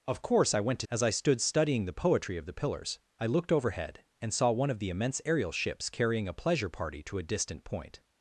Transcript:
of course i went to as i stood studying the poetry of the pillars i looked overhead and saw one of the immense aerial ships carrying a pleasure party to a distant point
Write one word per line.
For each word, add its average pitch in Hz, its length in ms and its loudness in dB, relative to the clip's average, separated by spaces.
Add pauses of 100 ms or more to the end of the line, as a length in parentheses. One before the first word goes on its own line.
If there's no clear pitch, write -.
of 127 140 -2
course 214 320 4
i 107 60 4
went 117 200 0
to - 100 -6
as 113 120 -2
i 117 80 4
stood 123 320 2
studying 147 440 2
the 92 60 -4
poetry 117 460 0
of 78 80 -6
the 87 80 -8
pillars - 460 -4 (200)
i 117 60 -2
looked 160 260 0
overhead 98 520 0 (180)
and 110 100 -4
saw 120 200 4
one 131 180 2
of 110 100 -2
the 101 100 -2
immense 110 340 -2
aerial 143 260 0
ships - 400 -4
carrying 113 380 0
a 87 60 -6
pleasure 143 340 0
party 78 360 -6
to - 140 -6
a 90 60 -4
distant 92 400 -4
point - 380 -10 (180)